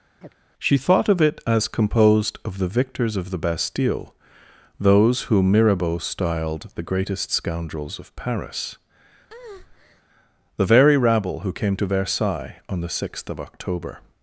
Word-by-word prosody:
She 140 - +3
thought 180 - +3
of 190 -5 +4
it 150 -1 +3
as 115 -2 +2
composed 110 -1 +3
of 95 - -6
the 95 -1 -1
victors 120 0 -2
of 95 -1 -4
the 95 - -4
Bastille, 85 -1 -2 0.7
those 105 +5 +5
whom 95 -4 +3
Mirabeau 100 -6 +3
styled 80 -2 -4
the - - -5
greatest 95 +1 -3
scoundrels 80 -3 -4
of - - -18
Paris; 125 -1 -5 1.8
the - - +2
very 140 +5 +7
rabble 110 -8 +1
who 95 0 -4
came 100 +2 -2
to 100 - -2
Versailles 95 0 -2
on 90 -3 -4
the 85 - -5
sixth - - -5
of - - -8
October. 90 -2 -7
100 Hz, 140 wpm, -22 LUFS, 90-115 Hz, 1.8 s, very